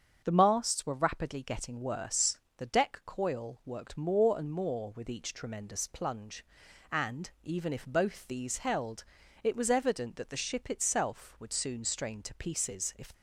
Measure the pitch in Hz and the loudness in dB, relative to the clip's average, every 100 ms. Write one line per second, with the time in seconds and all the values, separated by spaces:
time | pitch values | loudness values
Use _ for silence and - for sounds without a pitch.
0 | _ - - 175 202 226 - - - 131 | _ -4 4 8 10 8 2 -2 -2 2
1 | 160 - 151 139 127 113 - 120 127 117 | 2 2 -4 -6 -6 -6 -4 -6 -4 -4
2 | - - - - _ - 123 226 - - | -2 2 2 0 _ -12 2 4 4 -2
3 | - - 190 127 117 123 - 120 - - | -10 0 0 0 -6 -10 -8 -8 -8 -6
4 | 160 196 226 208 151 160 185 117 107 107 | 2 6 6 6 -2 -2 -2 -2 -4 -8
5 | 117 117 - - 123 107 104 98 - - | -8 -6 -8 -8 -8 -8 -8 -6 -6 -2
6 | 160 113 107 - - - - - - 160 | -4 -4 -10 -14 -18 -20 -20 -20 -4 -2
7 | 123 127 180 _ - 175 165 131 135 151 | -2 -4 -10 _ -6 -4 -2 -4 2 2
8 | 196 - - 127 123 - 262 196 113 113 | 2 -2 -8 -6 -4 -2 0 0 -2 -8
9 | - - - - 220 226 226 247 254 - | -16 -20 -20 -2 -2 0 4 4 4 0
10 | 120 - - - - 247 - - - 226 | -4 -6 -6 -4 -2 -4 -4 -2 2 2
11 | 131 - - - 113 - 135 120 117 - | 0 -2 -16 -16 -6 -2 -2 -2 -2 -2
12 | 120 107 - - 175 160 - - - - | -4 -6 -10 -8 -4 -2 -2 -2 -6 -6
13 | - - | -16 -16